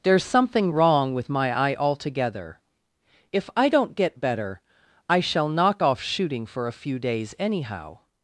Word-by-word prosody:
There's 190 -1 +5
something 240 -7 +2
wrong 150 -4 +4
with 125 -2 -5
my 135 -2 0
eye 135 +3 +1
altogether. 130 - -3 0.7
If 195 -1 -2
I 250 +5 +4
don't 290 -6 +2
get 175 -10 -1
better, 110 -8 -4 0.5
I 175 +1 +4
shall 160 -3 0
knock 180 +5 +2
off 135 -5 +2
shooting 135 - -3
for 120 +3 -6
a - - -4
few 130 +2 -7
days, 115 -4 -4
anyhow." 120 - -5
140 Hz, 160 wpm, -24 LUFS, 120-185 Hz, 0.7 s, There's